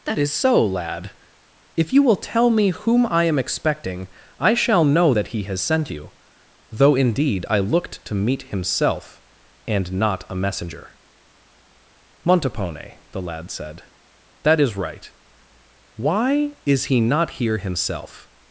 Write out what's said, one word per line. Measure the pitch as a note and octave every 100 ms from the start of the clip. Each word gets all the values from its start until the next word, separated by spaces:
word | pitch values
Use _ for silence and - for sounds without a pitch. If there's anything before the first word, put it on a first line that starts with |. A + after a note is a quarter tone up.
"That | - F#3
is | C#3+
so, | - C4 G#3+
lad. | G#2+ F#2 E2 E2+ G2 - _ _ _ _ _ -
If | D#3+
you | C4+
will | C#4
tell | F#3+ - A#3 A#3+
me | A3 G3+
whom | E3+ - A#3+
I | B3 E3+
am | E3+ D3+
expecting | B2+ - D#3 D3 F#2 F2+ F#2+ - - -
I | C3+
shall | A#3 - G3
know | D3+ D3+ E3+
that | A2 G2+
he | A2
has | F#2+ F#2+
sent | - D#3+ D3
you, | D2+ D2 _ _ _ _ _ _
though, | A2 C#3
indeed, | C3+ C3 A2 D3+ F#2+ F2
I | G#2+
looked | G2 E3 - -
to | -
meet | G2+ G#2+ C3
himself | - G2 F2+ - C#3+ D#2+ - - _ _ _ _ -
and | G#2 F2+
not | F#2 G#2+ F#2+ -
a |
messenger." | F#2 G2 - F2 D#2 C#2+ _ _ _ _ _ _ _ _ _ _ _ _ _
"Montepone," | E3+ F3+ C3+ - F#2 D2+ - - _
the | F#2+
lad | F2+ D#2+ F2
said. | - D2+ D#2+ - _ _ _ _ _
"That | D3+ D#3
is | C3+ G2
right. | E2 D2+ - _ _ _ _ _ _ _ _ -
Why | B2+ G3 B3 D4 D4 D4
is | - C3+
he | - B2+
not | A2+ D3 E3
here | - A#2 G#2+
himself?" | F#2+ F2+ - D#2+ C#2+ - - _ _